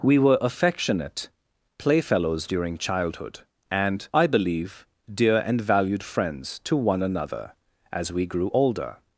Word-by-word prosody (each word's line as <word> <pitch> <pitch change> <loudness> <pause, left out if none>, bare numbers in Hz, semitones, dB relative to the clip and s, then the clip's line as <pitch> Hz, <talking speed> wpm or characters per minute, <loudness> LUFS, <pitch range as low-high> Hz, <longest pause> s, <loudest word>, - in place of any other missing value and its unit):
We 140 +2 +7
were 135 -1 +6
affectionate 125 - 0 0.5
playfellows 90 - +1
during 85 -3 -3
childhood, 90 -2 -4 0.3
and, 100 +1 -1
I 155 +2 +6
believe, 90 - -1 0.2
dear 110 +1 +3
and 120 +1 0
valued 100 -2 +2
friends 70 -8 -4
to 160 - 0
one 100 -9 +1
another 90 -6 -4 0.4
as 85 +1 -4
we 90 +1 -1
grew 90 +2 -3
older. 130 -5 +1
95 Hz, 130 wpm, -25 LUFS, 85-125 Hz, 0.5 s, We